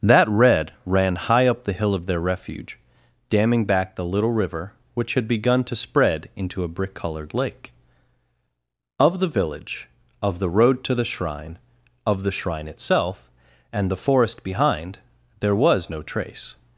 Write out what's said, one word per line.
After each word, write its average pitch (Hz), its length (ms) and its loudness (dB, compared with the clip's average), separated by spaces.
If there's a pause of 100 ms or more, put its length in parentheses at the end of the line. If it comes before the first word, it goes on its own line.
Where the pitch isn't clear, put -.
That 127 260 6
red 104 440 4 (120)
ran 92 300 2
high 120 320 2
up 120 180 -2
the 95 80 -2
hill 104 200 0
of 87 140 -4
their 87 120 -2
refuge, - 600 -6 (500)
damming 110 360 2
back 95 300 0
the 90 100 -6
little 104 260 0
river, 92 420 -4 (220)
which 120 180 -4
had 117 140 -2
begun 120 380 0
to - 100 -6
spread 90 600 0
into 92 280 -4
a 85 40 -4
brick 92 280 -6
coloured 78 400 -8
lake. 123 400 -6 (1300)
Of 170 200 4
the 185 80 2
village, 85 600 -4 (320)
of 95 180 0
the 92 100 0
road 120 360 4
to 131 100 0
the 117 100 0
shrine, 80 540 -6 (460)
of 98 180 0
the 98 80 2
shrine 78 360 -4
itself, 92 600 -2 (440)
and 98 180 0
the 92 60 -2
forest 127 460 2
behind, 95 560 -2 (420)
there 104 140 2
was 120 340 2
no 80 120 -6
trace. - 540 -8 (240)